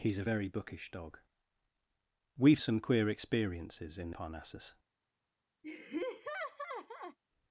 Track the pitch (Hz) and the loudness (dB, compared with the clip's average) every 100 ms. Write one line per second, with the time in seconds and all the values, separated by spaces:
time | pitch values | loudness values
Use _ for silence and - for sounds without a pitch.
0 | 113 98 101 110 98 104 - 90 - 92 | 2 2 0 0 0 -4 -8 -12 -10 -10
1 | 82 - _ _ _ _ _ _ _ _ | -12 -14 _ _ _ _ _ _ _ _
2 | _ _ _ - 135 151 - 110 - 120 | _ _ _ 6 8 8 6 0 4 4
3 | 107 101 - 117 104 85 82 - 82 87 | 4 0 0 2 2 -2 -8 -8 -8 -6
4 | 85 82 82 80 - - - - _ _ | -8 -6 -8 -8 -10 -12 -14 -16 _ _
5 | _ _ _ _ _ _ 302 349 - 294 | _ _ _ _ _ _ -14 -14 -8 -4
6 | 508 - 554 622 587 - 622 480 - 453 | -4 -6 -8 -6 -8 -8 -8 -8 -10 -12
7 | 359 - _ _ _ | -12 -14 _ _ _